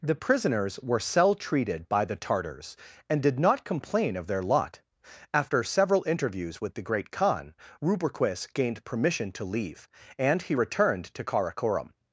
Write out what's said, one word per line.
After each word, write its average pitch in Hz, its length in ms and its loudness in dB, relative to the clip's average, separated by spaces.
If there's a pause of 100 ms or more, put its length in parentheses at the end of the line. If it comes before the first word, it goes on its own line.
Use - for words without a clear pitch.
The 156 120 2
prisoners 131 640 0
were 120 200 0
cell 185 360 4
treated 104 520 -2
by 104 180 2
the 98 100 -6
Tartars, 82 600 -4 (320)
and 151 140 0
did 131 180 2
not 208 240 2
complain 160 540 -2
of 87 100 -6
their 95 140 -2
lot. 104 400 0 (520)
After 139 300 2
several 190 440 2
interviews 95 520 -2
with 101 140 -6
the - 80 -8
great 104 300 -4
khan, 92 420 0 (280)
Rubruquis 147 720 0
gained 120 320 -2
permission 117 480 -2
to - 120 -8
leave, 95 440 -4 (300)
and 143 240 2
he 156 120 -2
returned 120 640 0
to 117 100 -8
Karakorum. 95 680 -2 (180)